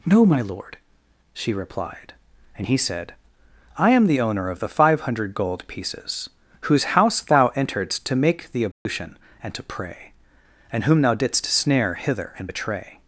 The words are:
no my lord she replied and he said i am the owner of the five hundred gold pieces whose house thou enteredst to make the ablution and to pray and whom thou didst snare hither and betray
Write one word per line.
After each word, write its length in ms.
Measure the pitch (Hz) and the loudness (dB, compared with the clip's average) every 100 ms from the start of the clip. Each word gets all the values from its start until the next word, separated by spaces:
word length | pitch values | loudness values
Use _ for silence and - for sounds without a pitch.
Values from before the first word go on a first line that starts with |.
no 200 | - 208 | 4 6
my 160 | 214 139 | 6 4
lord 360 | 101 95 - - _ _ _ _ _ | 0 -8 -12 -20 _ _ _ _ _
she 220 | - - | -8 -4
replied 600 | 98 92 - 87 - - - _ _ _ - | -4 -6 -8 -8 -10 -20 -20 _ _ _ -10
and 100 | 98 | -2
he 100 | 131 | -2
said 360 | - 87 85 - _ _ _ _ _ - | -2 -6 -8 -16 _ _ _ _ _ 0
i 140 | 196 | 4
am 160 | 247 208 | 6 4
the 120 | 139 | 4
owner 300 | 113 101 92 | 2 0 -4
of 100 | 90 | -4
the 100 | - | -6
five 320 | - 156 156 | 4 4 4
hundred 340 | - 113 104 | 0 -4 -4
gold 320 | 101 92 90 - | -2 -4 -4 -10
pieces 640 | - 92 - - - - _ _ _ | -10 -10 -10 -12 -12 -12 _ _ _
whose 340 | - 147 - | 0 0 2
house 260 | 175 220 - | 2 2 0
thou 280 | - 147 123 | 2 4 4
enteredst 540 | - 139 104 92 - | 0 -4 -4 -6 -8
to 100 | - | -4
make 360 | 131 151 170 - | 0 0 0 -6
the 120 | 123 | -4
ablution 540 | 107 - - - 82 - _ _ | -4 -6 -8 -8 -10 -16 _ _
and 100 | 107 | -12
to 100 | - | -10
pray 500 | - - 90 - - _ _ _ _ _ _ | -12 -10 -10 -14 -20 _ _ _ _ _ _
and 140 | 113 | -4
whom 160 | 107 156 | 2 4
thou 120 | 131 | 4
didst 320 | 113 127 - | 2 0 -2
snare 480 | - - 147 135 101 | -2 -2 2 2 0
hither 400 | 87 - 107 87 - | -2 -4 -4 -6 -10
and 80 | |
betray 520 | 95 - - 101 - - | -10 -8 -6 -8 -10 -20